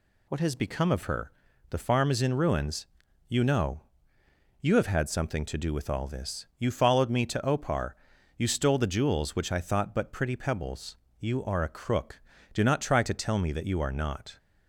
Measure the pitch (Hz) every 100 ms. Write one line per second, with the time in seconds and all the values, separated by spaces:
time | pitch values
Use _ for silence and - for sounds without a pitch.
0 | _ _ _ 139 160 127 107 - 175 113
1 | - 64 55 _ _ _ _ 95 - 123
2 | 139 123 131 127 165 85 73 - - _
3 | _ _ _ 123 123 139 71 69 _ _
4 | _ _ _ _ _ _ 139 226 98 87
5 | 76 - 80 78 76 78 80 73 - 67
6 | 67 65 67 - - _ 120 - 123 127
7 | 123 123 117 - 131 147 - 69 64 -
8 | _ _ _ - 117 - 143 139 113 95
9 | 143 80 76 - - 90 - 101 101 110
10 | - - 127 127 - 110 67 67 - -
11 | _ _ 107 123 - 95 80 - - 104
12 | - - - - - - 110 147 - 131
13 | 113 - - 107 85 73 92 90 71 67
14 | 76 69 - - _ _